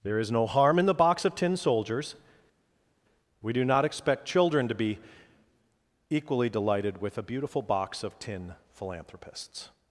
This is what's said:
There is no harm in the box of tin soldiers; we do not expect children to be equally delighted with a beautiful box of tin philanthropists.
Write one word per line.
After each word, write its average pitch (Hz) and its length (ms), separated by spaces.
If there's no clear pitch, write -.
There 107 160
is 110 120
no 113 160
harm 139 320
in 180 60
the 190 100
box 170 300
of 185 100
tin 180 220
soldiers; 120 580
we 110 120
do 127 120
not 135 200
expect - 400
children 156 440
to 113 60
be 107 240
equally 139 400
delighted 101 520
with 101 180
a 107 40
beautiful 135 380
box 98 420
of 101 160
tin 92 360
philanthropists. - 1000